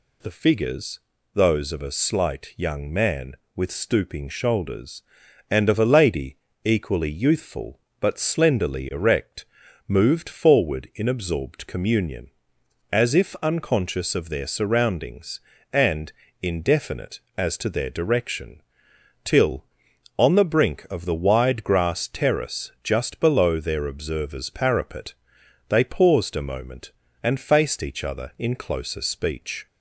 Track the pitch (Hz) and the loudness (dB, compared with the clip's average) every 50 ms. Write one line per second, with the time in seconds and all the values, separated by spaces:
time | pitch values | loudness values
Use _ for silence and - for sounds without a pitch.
0 | _ _ _ _ - 101 - - - 160 156 101 76 62 65 - - - - _ | _ _ _ _ -12 -12 -10 0 2 2 2 2 -2 -4 -6 -8 -10 -12 -14 _
1 | _ _ _ _ _ _ _ 101 92 87 80 73 73 71 82 69 71 69 - - | _ _ _ _ _ _ _ 4 4 4 4 2 -2 -4 -8 -8 -8 -8 -6 -4
2 | - - 113 98 90 80 69 - - - _ - 87 80 73 71 71 71 78 95 | -4 -2 0 0 0 0 -2 -6 -14 -18 _ -6 -6 -4 -4 -6 -8 -6 -2 0
3 | 113 107 80 67 64 65 65 _ _ _ _ 101 92 - - - - _ 120 107 | 0 0 -2 -4 -8 -12 -16 _ _ _ _ -6 -4 -4 -4 -12 -4 _ 2 0
4 | 90 - - 76 71 69 - - - 120 117 101 82 71 58 53 58 - - - | 2 0 -6 -10 -10 -10 -8 -4 -2 0 0 0 -2 -6 -10 -12 -12 -14 -18 -20
5 | _ _ _ _ _ - _ - _ _ 101 107 104 104 104 107 110 117 139 156 | _ _ _ _ _ -20 _ -20 _ _ 2 4 4 4 4 4 4 6 6 6
6 | 156 123 82 76 67 67 - _ _ _ _ _ _ 107 113 107 - - 101 87 | 6 6 2 0 -6 -8 -12 _ _ _ _ _ _ 0 0 0 0 -2 -2 0
7 | 80 76 76 82 113 147 165 - - - - - 55 57 - _ _ _ _ _ | 0 -2 -4 0 2 2 2 2 -2 -12 -10 -10 -10 -10 -14 _ _ _ _ _
8 | - 104 - - - - - - 160 165 139 107 90 71 67 67 67 65 - 76 | -2 -2 -2 -2 -6 -4 0 2 2 4 4 2 0 -2 -2 -6 -6 -6 -6 0
9 | 95 113 104 78 - _ _ - - _ _ _ - - _ _ _ - 98 98 | 2 2 2 2 0 _ _ -20 -20 _ _ _ -20 -20 _ _ _ 0 2 4
10 | 104 123 160 165 - - - - - 165 147 120 87 76 69 65 65 - _ - | 4 4 2 0 -4 -14 -18 4 6 6 6 6 4 0 -4 -6 -8 -12 _ -6
11 | 104 120 131 123 98 87 82 69 67 67 - - - - - 92 90 107 117 107 | -4 -4 -4 -4 -4 -4 -4 -4 -4 -8 -12 -18 -16 -10 -6 -4 0 0 0 0
12 | 92 78 64 58 58 _ _ _ _ _ _ _ _ _ _ _ _ _ - 107 | 0 -2 -8 -10 -14 _ _ _ _ _ _ _ _ _ _ _ _ _ 2 2
13 | 120 120 127 170 196 - - - - 156 170 165 - - 123 104 92 - - 92 | 2 4 4 2 2 2 -6 -4 -2 -2 -2 -2 -2 0 0 0 0 -2 -4 -6
14 | 87 - - 92 82 80 78 69 69 67 - - 107 101 113 120 120 113 95 78 | -6 -4 -4 -6 -4 -4 -4 -4 -4 -6 -4 -4 0 0 2 2 2 2 0 -4
15 | 69 60 58 - - - - - _ _ _ _ _ _ - 139 135 101 78 78 | -6 -10 -12 -14 -14 -14 -14 -16 _ _ _ _ _ _ 0 2 2 2 2 -2
16 | 78 - _ _ _ _ _ _ - 90 85 82 80 - 147 151 - - 76 60 | -6 -10 _ _ _ _ _ _ -4 -4 -4 -2 2 2 2 2 0 -6 -10 -10
17 | 50 - - - _ _ _ - 95 82 - - - 107 80 76 69 65 - - | -10 -14 -16 -20 _ _ _ -4 -2 -2 -4 -4 -6 -4 -4 -2 -4 -4 -4 -6
18 | 87 95 117 123 - - - - 65 53 58 - _ _ _ _ _ _ _ _ | 0 0 0 -2 0 -6 -10 -10 -10 -14 -18 -20 _ _ _ _ _ _ _ _
19 | _ _ _ _ _ - - 143 101 78 65 69 _ _ _ _ _ _ _ _ | _ _ _ _ _ 2 4 4 4 4 0 -8 _ _ _ _ _ _ _ _
20 | _ - _ - 113 139 175 202 196 160 156 156 131 90 71 - - - 98 87 | _ -12 _ 4 4 6 6 4 4 4 2 2 2 2 0 -6 -10 -10 -10 -6
21 | 85 87 85 82 87 95 107 117 123 131 127 113 - - 98 92 87 87 85 - | -2 -2 -2 2 4 4 4 4 4 2 0 -2 0 2 2 2 2 2 0 -4
22 | - - - - 143 135 101 65 58 - - - - - _ _ _ - 107 113 | -8 -10 -6 -2 0 0 0 -2 -6 -8 -10 -12 -12 -12 _ _ _ 0 0 0
23 | 120 - - _ - 160 147 110 90 85 82 82 78 82 78 76 71 71 69 71 | 0 -4 -4 _ 2 2 4 4 4 4 2 0 -2 -2 -2 -2 -2 -4 -6 -8
24 | 73 78 78 78 76 71 73 67 - - _ - 135 131 120 95 - _ - - | -8 -6 -4 -4 -4 -6 -8 -10 -10 -10 _ -2 0 0 0 0 -2 _ -10 -12
25 | - - - _ _ _ _ _ _ _ _ _ _ _ - 113 127 - - - | -12 -14 -18 _ _ _ _ _ _ _ _ _ _ _ 2 2 2 0 0 4
26 | 180 180 160 120 - - - 80 71 69 67 65 64 64 64 62 - - _ _ | 4 6 6 4 2 -2 -6 -6 -6 -6 -8 -8 -8 -12 -14 -16 -16 -20 _ _
27 | _ _ _ _ - 117 135 131 - - 151 151 156 139 - - 80 69 - - | _ _ _ _ -2 -2 -2 -2 2 2 4 4 4 0 -4 -6 -6 -8 -8 -6
28 | - 71 67 65 64 65 _ - - 117 123 - - - 69 65 - - - - | -6 -6 -6 -8 -10 -12 _ -6 -4 -4 -4 -6 -4 -6 -6 -6 -6 -8 -10 -8
29 | - - - _ - 85 69 - _ - - - - _ _ _ | -8 -8 -6 _ -4 -4 -4 -4 _ -12 -12 -12 -14 _ _ _